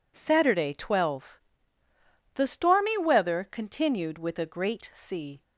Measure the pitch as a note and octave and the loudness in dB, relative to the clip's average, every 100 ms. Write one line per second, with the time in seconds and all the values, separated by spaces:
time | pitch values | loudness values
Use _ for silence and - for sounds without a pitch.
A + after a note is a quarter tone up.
0 | _ - - D#4 D4 F3 D3 C#3+ - G3+ | _ -12 2 4 4 2 -2 -6 -2 2
1 | E3 C3+ - - _ _ _ _ _ _ | 2 -2 -10 -20 _ _ _ _ _ _
2 | _ _ _ - C4+ - E4+ F#4+ G#4 A4 | _ _ _ -2 -2 2 4 4 4 0
3 | E4 B3+ F3 E3+ G3 - G#3+ - D#4 A3+ | 4 4 4 -4 -6 -10 -10 -2 -2 0
4 | D#3+ D#3 E3 E3 D#3+ F3 F#3+ A#3 - - | -4 -4 -6 -4 -8 -4 -4 -4 -12 -16
5 | - F#3 D3 C#3 _ | -8 -8 -8 -14 _